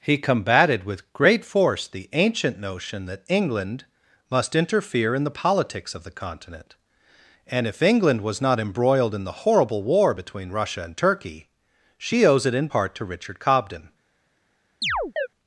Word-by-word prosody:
He 145 0 +2
combated 125 -8 +3
with 100 -1 -11
great 220 +5 +5
force 195 -3 +1
the 95 0 -14
ancient 175 - +1
notion 95 0 -9
that 95 +1 -12
England 125 - -2 0.5
must 130 +4 -1
interfere 160 - 0
in 135 +2 -1
the 145 - -6
politics - - -1
of - - -14
the - - -16
continent; - - -14 0.7
and 125 -2 -2
if 105 - -5
England 175 - +4
was 110 +2 -5
not 130 -2 +2
embroiled 120 +2 +1
in 100 -2 -7
the 95 - -12
horrible 125 - +3
war 195 - +3
between 95 0 -12
Russia 105 -5 -4
and 85 0 -14
Turkey, 80 0 -2 0.5
she 235 -1 +2
owes 135 -2 +5
it 130 - +1
in 145 +4 -1
part 140 - -2
to - - -9
Richard - - -12
Cobden. - - 0
125 Hz, 155 wpm, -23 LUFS, 100-155 Hz, 0.7 s, great